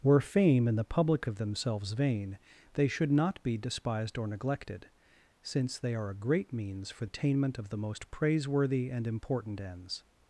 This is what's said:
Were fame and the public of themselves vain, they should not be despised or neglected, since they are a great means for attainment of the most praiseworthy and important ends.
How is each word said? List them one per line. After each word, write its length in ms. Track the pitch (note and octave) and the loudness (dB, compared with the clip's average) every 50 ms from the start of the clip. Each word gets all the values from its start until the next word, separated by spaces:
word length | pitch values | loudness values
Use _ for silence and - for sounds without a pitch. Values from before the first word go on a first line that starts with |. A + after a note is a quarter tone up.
| - | 8
Were 160 | C3+ C#3+ C#3 | 8 6 6
fame 480 | - - - G3 G3+ F3 C3+ B2 A#2+ | 6 4 4 6 6 8 8 6 6
and 100 | A#2 A2+ | 4 2
the 60 | A2+ A2+ | 0 0
public 440 | _ - E3+ E3 D#3 D#3+ D3 - | _ 0 2 4 4 2 2 0
of 80 | A#2+ G#2 | -4 -4
themselves 560 | G2 A2+ G#2 G#2 - - B2 A2 G#2 G2+ G2 | -4 -4 -4 -4 -2 -2 -2 -2 -2 -4 -4
vain, 460 | G#2+ A#2 C#3+ C#3 A#2+ G#2 G2+ F#2+ G2 - _ - - - - - _ | -2 0 0 0 0 0 -4 -6 -8 -12 _ -20 -20 -20 -20 -8 _
they 140 | - C#3+ | 2 2
should 240 | C3 - - E3 C#3+ | 2 2 0 2 4
not 300 | C#3+ C#3+ D#3 F#3 - - _ | 4 4 4 2 -2 -4 _
be 140 | B2+ A#2 | -4 -2
despised 600 | G#2+ G#2+ B2+ - - _ A#2+ A2+ A2 A2 A2 - | -2 -4 -6 -8 -4 _ -2 -2 -2 -4 -4 -4
or 80 | B2 A2+ | -4 -4
neglected, 640 | G#2+ G#2 G2 - C3+ C#3 - - - G2 F#2 - - _ _ _ _ _ _ _ _ _ _ | -4 -4 -4 -4 -4 -4 -4 -6 -12 -12 -12 -12 -20 _ _ _ _ _ _ _ _ _ _
since 360 | _ - - C#3+ B2+ B2 - | _ -4 -2 0 0 0 -4
they 160 | - - B2 A#2 | -4 -4 -2 -2
are 160 | A2+ G#2+ G2 | -2 -4 -4
a 60 | G2 | -6
great 360 | G2 G#2 B2 D3+ F#3 G3 _ | -4 0 2 2 2 0 _
means 380 | B2 A#2 G#2 G2 F#2+ G2 G2 - | -6 -6 -4 -4 -6 -8 -8 -10
for 160 | - - A#2+ | -8 -8 -8
attainment 540 | G#2 - - - C#3+ C#3 C#3 C#3 C3+ B2+ - | -8 -6 -2 0 2 2 2 0 -2 -4 -6
of 120 | G#2 G2 | -10 -8
the 60 | A2 | -6
most 340 | G#2 G#2+ G#2+ A2 - - _ | -6 -6 -6 -6 -8 -12 _
praiseworthy 800 | - - D#3 D3+ D#3 D#3+ C#3 C#3 C#3 C#3+ C#3 C3+ C3+ C3 B2 C3 | -6 -2 0 0 0 0 0 0 2 2 2 2 2 0 -2 -2
and 160 | B2+ A#2+ A2+ | -4 -4 -4
important 540 | A#2 A2+ A2+ - - C3+ A#2+ A2 A2 G#2 G2 | -2 -4 -4 -2 -2 -4 -4 -2 -6 -8 -8
ends. 420 | G2 F#2 F2+ F2+ F#2 F2+ - - _ _ _ _ _ | -8 -10 -10 -12 -10 -12 -12 -12 _ _ _ _ _